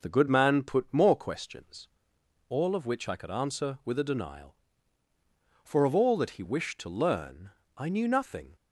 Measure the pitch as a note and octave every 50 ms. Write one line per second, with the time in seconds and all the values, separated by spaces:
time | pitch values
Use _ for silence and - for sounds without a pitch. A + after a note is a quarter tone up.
0 | - E2+ F2 B2+ D3 C3+ C3 C3 C3+ C#3 C#3+ C#3+ C3 - - C3 B2+ - - C#3+
1 | F#3 G#3 D3 - - - E2+ - - - - - - _ - - - _ _ _
2 | _ _ _ _ _ _ _ _ _ _ B2 C#3 E3+ F#3 G3 F#3+ C3+ A#2 A#2+ A#2
3 | - - F#2 - - E2 F#2 A#2 C3+ C#3+ C#3 - D3 C#3 C3 - _ A#2 A#2+ C3+
4 | D3 C#3 C#3+ A#2+ F#2 D2 C#2 C#2+ C#2+ C#2+ _ _ _ _ _ _ _ _ _ _
5 | _ _ _ _ _ _ _ _ _ _ _ _ _ - - D3+ C#3+ C3+ C3+ F#3+
6 | A#3+ B3+ A#3 F#3 B2 - - - F#2 E2+ B2 E3 - - - - - E2+ F2 G#2
7 | D3+ F3+ B2+ F2 D2 C2+ C2 D2 F#2 G2 _ _ _ _ _ - C3 E3 F#3 G#3+
8 | A#3 A#3 B3+ C4+ C4 - - E2+ C#2 C2 - _ _ _